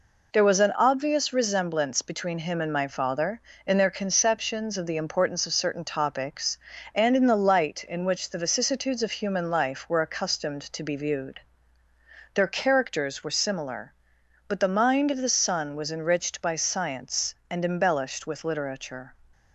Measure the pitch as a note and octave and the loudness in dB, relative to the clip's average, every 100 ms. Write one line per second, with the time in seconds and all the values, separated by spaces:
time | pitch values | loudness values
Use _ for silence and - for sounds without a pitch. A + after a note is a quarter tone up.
0 | _ _ _ G#3+ G3+ F#3+ G3+ - A#3+ C4+ | _ _ _ 4 6 6 4 6 4 4
1 | D4 D4 - B3+ A3 G3 F3 D#3+ C#3+ - | 2 0 0 0 0 0 0 0 0 -2
2 | - E3+ F3+ E3+ E3 E3+ D#3 D3 C#3 - | -6 -6 -4 -4 -2 -2 0 -2 -2 -2
3 | C3 C3+ E3 A3+ - - - G3 F#3+ - | -2 0 -2 -4 -16 -14 0 2 2 0
4 | F#3+ - A3+ A3+ - A3 A3 G3+ E3+ D#3+ | -2 2 2 2 -2 -4 -4 -4 -2 -2
5 | D#3 F#3 F#3 F3 E3+ D#3+ F3+ - E3 D#3+ | 0 2 2 0 -2 -2 -2 -4 -6 -2
6 | D3 C#3 C3+ - - - - - - G3+ | -2 -2 -8 -6 -6 -6 -12 -18 -6 2
7 | A#3 C4 B3+ G#3+ G3 F#3+ D3+ - - F3 | 4 6 6 6 6 6 4 -4 -8 -4
8 | F#3 F3+ - F3+ E3 - A#3+ F#3 C4+ B3 | -2 -2 -4 -4 -2 0 0 -2 -2 -2
9 | A3 - G#3 F#3 E3+ E3 C3+ C#3 - E3 | -4 -2 -2 -2 0 0 0 -4 -2 0
10 | D#3+ - F#3+ - D#3 C#3+ - - D3+ C#3+ | 0 -4 -4 -2 -4 -6 -10 -8 -6 -4
11 | D3 C#3+ C3+ - _ _ _ _ _ _ | -2 -2 -4 -14 _ _ _ _ _ _
12 | _ - - - F#3+ - C4 C4+ B3 D#3+ | _ -20 -4 0 0 2 4 4 2 -2
13 | C#3 - D#3 - G#3 F#3 C#3+ A2+ A#2 _ | -2 -4 -4 -2 -2 -2 -6 -8 -10 _
14 | _ _ _ _ _ F#3+ F#3+ G3 B3 C4 | _ _ _ _ _ 0 2 4 4 4
15 | C#4+ C4 B3+ - - F3 D3 C#3+ D3+ D#3+ | 2 0 0 0 0 -2 -4 -6 -6 -4
16 | D#3+ F3 - - F3 E3 - F#3+ E3+ C3 | 0 0 0 -4 -4 -2 -2 -2 -4 -6
17 | D3 - - - _ F3 F3 F3 F#3 D3 | -6 -4 -4 -8 _ -4 -2 2 2 2
18 | C3 - - D3 D#3+ D#3 C#3 C3+ - B2+ | -2 -8 -8 -6 -4 -4 -4 -8 -10 -12
19 | B2+ _ - _ _ | -14 _ -20 _ _